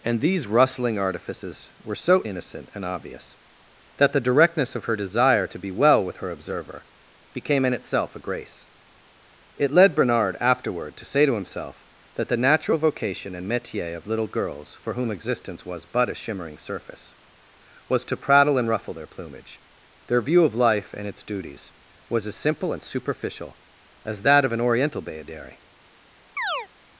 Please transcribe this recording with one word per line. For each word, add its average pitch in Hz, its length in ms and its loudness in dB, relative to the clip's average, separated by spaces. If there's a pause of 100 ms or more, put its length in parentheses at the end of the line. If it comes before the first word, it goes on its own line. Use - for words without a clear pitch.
And 117 160 0
these 156 280 0
rustling 120 500 4
artifices 95 720 -4 (120)
were 110 120 -6
so - 280 2
innocent 90 500 -8
and 98 120 -8
obvious 73 520 -8 (600)
that 143 160 4
the 139 80 2
directness 131 560 4
of 107 80 -8
her 113 100 0
desire 104 540 2
to - 100 -12
be 92 140 -6
well 123 300 4
with 90 160 -6
her 92 120 -6
observer 78 540 -8 (480)
became 135 320 0
in 127 80 2
itself 113 420 -2
a 80 60 -12
grace; - 480 -8 (880)
it 139 160 0
led 180 240 8
Bernard 117 420 4
afterward 92 560 0
to - 100 -18
say 143 220 2
to 127 80 0
himself 87 500 -8 (300)
that 113 140 -2
the 123 80 2
natural 151 420 2
vocation 107 560 -2
and 90 140 -6
metier 95 480 -4
of 82 100 -12
little 110 220 -2
girls 80 520 -6
for 104 140 -4
whom 120 160 -2
existence 101 560 -6
was 90 180 -8
but 120 240 0
a 87 60 -6
shimmering 87 440 -8
surface, - 580 -12 (720)
was 127 160 2
to 123 120 -4
prattle 143 400 6
and 117 120 2
ruffle 101 260 -2
their 80 140 -12
plumage; - 520 -14 (460)
their 120 140 4
view 165 240 6
of 113 100 2
life 113 420 2
and 104 120 -6
its - 160 -12
duties 82 480 -8 (360)
was 113 160 0
as 104 120 -6
simple 156 360 -2
and 80 120 -6
superficial - 720 -6 (480)
as 104 180 -6
that 139 220 6
of 117 80 0
an 117 80 -2
Oriental 120 420 0
bayadere. 78 560 -12 (1400)